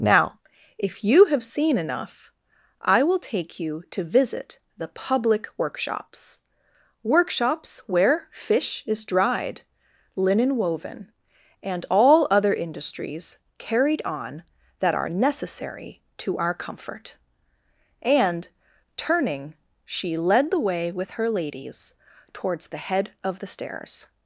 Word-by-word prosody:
Now, - - +5 0.4
if 195 +2 -5
you 295 - +9
have 290 - 0
seen 290 +5 +3
enough, 165 - -7 0.5
I - - +5
will 365 +5 +2
take 185 - -5
you 160 -1 -5
to 190 - -3
visit 240 +9 +1 0.2
the - - -7
public 230 -5 0
workshops - - -4 0.6
workshops 320 -3 +2
where 195 - +3
fish 445 +2 -1
is 220 0 -1
dried, 190 -2 0 0.5
linen 200 +8 +2
woven, 175 +1 -4 0.5
and 180 -2 -5
all 275 - +7
other 205 0 +4
industries 160 0 -4 0.2
carried 270 +7 +1
on - - -7 0.4
that - - +2
are - - -2
necessary 270 +12 0 0.2
to - - -3
our - - 0
comfort" - - -11 0.8
and, 190 -10 +2 0.5
turning, 155 - -1 0.3
she 170 -4 -3
led 200 - +3
the 375 - +1
way 170 - -1
with 185 +1 -6
her 225 0 -2
ladies 150 -11 -3 0.4
towards 175 -3 -3
the - - -10
head 195 +2 -1
of 190 -1 -3
the 200 - -10
stairs. - - -4
200 Hz, 120 wpm, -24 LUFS, 175-265 Hz, 0.8 s, you